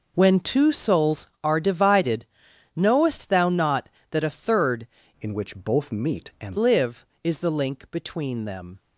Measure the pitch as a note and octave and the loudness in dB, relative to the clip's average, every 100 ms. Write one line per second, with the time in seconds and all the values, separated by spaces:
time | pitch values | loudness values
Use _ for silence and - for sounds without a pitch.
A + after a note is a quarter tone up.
0 | _ - F#3+ F#3+ - C4 D4+ D4+ - F3 | _ 2 4 4 2 2 2 0 0 2
1 | D#3 D3+ - _ D3+ D#3+ E3+ E3+ G3 G3+ | 2 -2 -8 _ -2 0 0 2 4 4
2 | C3+ A2+ - _ _ _ _ - G3+ C4 | 2 -4 -6 _ _ _ _ 0 2 4
3 | D#4+ - - F#3 F3+ F3 D#3 C3+ - _ | 2 -2 -2 2 2 2 0 -2 -4 _
4 | _ D#3 D3+ - - A3 C#3+ A#2 A#2 _ | _ -4 -4 -4 -2 0 0 -2 -8 _
5 | _ _ G#2+ G2+ G2 F#2+ A2 C3 C#3 G#2 | _ _ -8 -6 -6 -8 -2 -2 -2 -4
6 | C#3 D#3+ - _ G2+ C3+ A#3 G#3 B2 A#2+ | -4 -6 -10 _ -8 -2 2 2 0 -6
7 | _ _ E3 D#3 F3 D3+ C3+ C#3 - E3 | _ _ -6 -4 -4 -2 -4 -6 -10 -10
8 | - E3+ C#3+ A#2+ G#2+ F#2+ F2+ F#2+ _ | -8 -8 -6 -4 -6 -8 -12 -18 _